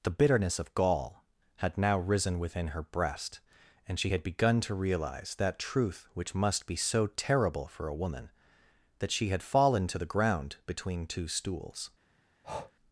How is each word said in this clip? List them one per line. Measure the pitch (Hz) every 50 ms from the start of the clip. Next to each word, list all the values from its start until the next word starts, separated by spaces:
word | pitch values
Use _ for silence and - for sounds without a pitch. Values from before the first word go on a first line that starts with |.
| -
The | -
bitterness | 87 - 143 143 135 110 98 87 -
of | - 82 - _
gall | - 92 92 87 73 65 - - - _ _ _ _ _ _ _
had | - - 90 -
now | 98 98 101 101 95
risen | 87 95 104 98 - 95 90 87
within | 85 82 - 90 85
her | 80 73 82 78
breast, | _ - 87 87 76 69 - - - - - _ _ - - - - _ _ _
and | - 95 -
she | - 98
had | 98 87
begun | - 92 85 - 113 117 117 117
to | 110 - 104
realize | 95 95 95 92 82 78 67 67 - - - -
that | - 101 95 -
truth | - - - - 135 123 98 87 - - _ _
which | 87 87 - -
must | 95 101 104 95 - -
be | - 90
so | - - - - 113 107
terrible | 101 _ - - - 139 139 110 87 73 71 67
for | - - - 80
a | 78 73
woman, | 78 92 90 73 62 - - _ _ _ _ _ _ _ _ _ _ _ _ _ _
that | - 95
she | - - 117 95
had | 95 87
fallen | - - - 135 139 139 123 101 92
to | 90 -
the | 90 87
ground | 80 - 101 107 113 101 80 69 71 - - _
between | - 87 - - 95 90 87 82
two | 80 - 95 85
stools. | 80 - - - 98 92 78 - - - - - - _ _ _ _ _ _ _ _ _ _ _ - - - - - _ _ _ _